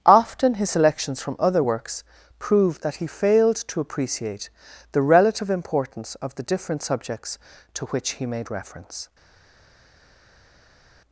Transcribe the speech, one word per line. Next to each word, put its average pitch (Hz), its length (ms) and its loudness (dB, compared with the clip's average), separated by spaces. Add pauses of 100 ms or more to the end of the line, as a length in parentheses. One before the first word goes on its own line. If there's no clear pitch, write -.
Often 226 500 6
his 202 160 -4
selections 156 520 2
from 135 180 -8
other 185 220 2
works 117 440 -4 (340)
prove 196 440 2
that 151 140 -6
he 165 120 -8
failed 220 480 2
to - 240 -8
appreciate 120 720 -6 (420)
the 143 100 2
relative 190 480 4
importance 147 680 -6
of - 200 -10
the 135 80 -10
different 175 400 -6
subjects - 560 -6 (340)
to - 120 -8
which - 260 -6
he 131 160 -8
made 117 240 -8
reference. - 580 -14 (2000)